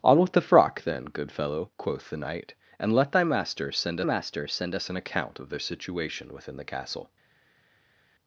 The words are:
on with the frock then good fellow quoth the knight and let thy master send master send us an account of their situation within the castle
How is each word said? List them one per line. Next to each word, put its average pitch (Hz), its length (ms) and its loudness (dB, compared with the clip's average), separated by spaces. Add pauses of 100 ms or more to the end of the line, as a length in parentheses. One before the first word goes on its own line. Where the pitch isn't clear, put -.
on 139 160 8
with 180 120 4
the - 100 6
frock - 400 6
then 69 240 -4
good 73 260 -8
fellow 76 460 -4
quoth - 320 -6
the 82 80 -8
knight 76 380 -8 (240)
and 107 140 2
let 139 180 4
thy 185 120 2
master 104 480 -2
send 85 300 -4
master 92 460 -4
send 90 280 -4
us - 140 -6
an 92 80 -6
account - 420 -4
of 67 100 -14
their 71 100 -8
situation 82 760 -8
within 69 240 -14
the - 80 -12
castle - 460 -10 (1160)